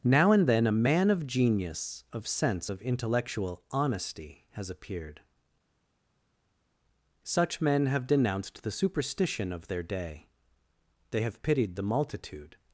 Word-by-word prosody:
Now 140 +11 +7
and 205 -4 +6
then 115 -1 +5
a 110 - +3
man 145 - +4
of 170 -8 0
genius, 110 -10 0
of - - -8
sense, 90 +3 0
of 100 0 -6
intellectual 115 -7 -2
honesty, 120 - -3
has 100 -3 -8
appeared. 85 -4 -10 2.0
Such 175 0 0
men 145 -3 +3
have 130 -2 -1
denounced 110 -9 +1
the 110 - -3
superstition 145 - -1
of 85 -1 -10
their 90 -2 -3
day. 85 -4 -8 0.8
They 110 - -1
have 115 -3 -5
pitied 125 - +1
the 100 - -4
multitude. 110 - -4
115 Hz, 130 wpm, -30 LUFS, 95-140 Hz, 2.0 s, Now